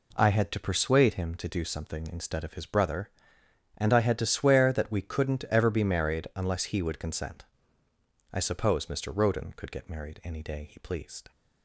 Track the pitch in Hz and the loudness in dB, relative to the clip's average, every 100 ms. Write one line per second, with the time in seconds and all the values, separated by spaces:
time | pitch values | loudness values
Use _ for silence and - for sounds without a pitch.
0 | _ - 110 107 101 - - 92 - 135 | _ 4 4 4 0 -2 -2 -2 4 6
1 | 127 - 82 82 85 87 82 80 - 78 | 6 2 -6 -4 -6 -4 -4 -6 -6 -8
2 | 80 85 - 82 82 - 82 104 87 80 | -6 -8 -6 -6 -6 -10 -2 0 0 -2
3 | 104 _ _ _ _ _ _ - 107 120 | -8 _ _ _ _ _ _ -2 4 4
4 | 117 113 110 - 139 135 131 127 - 104 | 4 0 -2 2 6 6 6 2 0 -2
5 | - - 135 131 - 113 113 107 104 87 | -2 -2 0 -2 0 2 4 2 2 2
6 | 78 80 - - 92 92 - 104 82 78 | 0 -2 -6 -4 -2 -2 -2 -2 -2 -4
7 | 80 - - - - _ _ _ _ _ | -6 -6 -8 -10 -20 _ _ _ _ _
8 | _ _ _ 92 - 87 110 78 - - | _ _ _ -4 -4 0 2 2 -2 -8
9 | - 98 104 80 87 - - - - 80 | -6 0 2 0 -8 -12 -10 -10 -8 -10
10 | 76 - 90 80 78 76 76 - - 85 | -10 -10 -10 -8 -8 -8 -10 -16 -8 -8
11 | - - - _ _ _ | -8 -18 -20 _ _ _